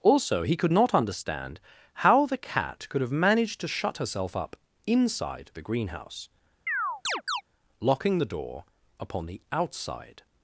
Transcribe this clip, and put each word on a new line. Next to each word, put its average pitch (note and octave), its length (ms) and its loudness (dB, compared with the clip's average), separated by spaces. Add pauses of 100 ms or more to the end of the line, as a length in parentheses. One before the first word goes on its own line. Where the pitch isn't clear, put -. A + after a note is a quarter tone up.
Also G3 420 6
he D#3+ 140 0
could E3 160 2
not G#3 220 4
understand D#2 640 -2 (360)
how B3 300 6
the C4+ 120 -2
cat - 540 -6
could C#3 120 0
have B2 100 -2
managed G#3 500 2
to E3+ 60 -6
shut - 300 -4
herself G2+ 400 -4
up E2 180 -6 (300)
INSIDE G#3 720 0
the - 80 -10
greenhouse, A2 640 -6 (1500)
locking D3+ 380 2
the B2 120 -2
door C#2 340 -8 (360)
upon F#2 260 -6
the F#2 240 -12
OUTSIDE. - 720 -8 (200)